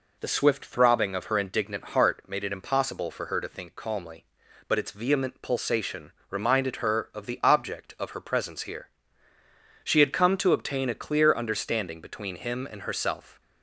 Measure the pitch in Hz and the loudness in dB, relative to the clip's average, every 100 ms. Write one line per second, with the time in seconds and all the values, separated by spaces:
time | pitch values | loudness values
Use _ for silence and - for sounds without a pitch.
0 | _ _ - - 143 139 - - 123 117 | _ _ -6 2 2 2 -6 4 6 6
1 | 101 92 - 104 98 110 101 104 - 135 | 2 -2 -2 -2 0 -2 -2 -8 -2 4
2 | 104 - - 98 101 95 - 135 131 90 | 4 2 -8 -6 -4 -6 -2 0 0 -4
3 | 87 - 85 92 80 - 87 - 113 107 | -6 -6 -4 -4 -4 -10 -12 -10 -4 -4
4 | 85 82 _ _ _ - _ 107 101 101 | -6 -14 _ _ _ -20 _ -2 -2 -6
5 | 120 139 131 _ - 123 - 117 - 92 | 0 0 0 _ -4 -2 0 -2 -2 -10
6 | 76 _ _ 101 110 135 131 - 113 110 | -12 _ _ -2 2 2 2 -2 0 0
7 | - 107 101 120 127 143 107 85 - - | -4 -10 -8 0 4 4 2 -10 -12 -10
8 | 98 - - 127 95 82 - 80 - _ | -8 -8 -2 -2 -2 -10 -8 -10 -10 _
9 | _ _ _ _ _ _ _ _ - 156 | _ _ _ _ _ _ _ _ 0 4
10 | 139 - 180 190 185 147 - 135 131 113 | 4 6 2 4 4 2 2 -2 -2 -4
11 | - 151 156 - 117 107 - 117 90 82 | -2 4 4 4 -2 -4 -2 -2 -2 -8
12 | 80 - 101 90 120 123 131 104 104 - | -12 -8 -8 -6 -6 -4 -6 -8 -6 -2
13 | 98 82 - - _ _ | -2 -4 -10 -20 _ _